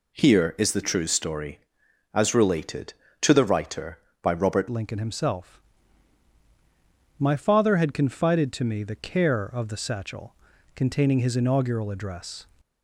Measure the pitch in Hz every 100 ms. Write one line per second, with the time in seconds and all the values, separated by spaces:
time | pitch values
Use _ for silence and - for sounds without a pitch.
0 | _ - 147 101 82 - 107 101 - 95
1 | 82 - 85 78 73 - _ _ _ _
2 | _ 107 107 120 101 82 - - - -
3 | _ _ - 143 107 87 78 - 78 -
4 | _ _ 87 85 92 98 95 117 107 107
5 | 110 - 151 92 - _ _ _ _ _
6 | _ _ _ _ _ _ _ _ _ _
7 | _ _ 143 147 - 208 214 190 156 -
8 | 139 - 165 170 139 - 120 107 107 110
9 | - 180 170 117 98 120 110 110 - 107
10 | 95 98 - _ _ _ _ - 131 147
11 | 139 135 123 123 123 135 123 117 104 98
12 | 104 87 - - - _ _ _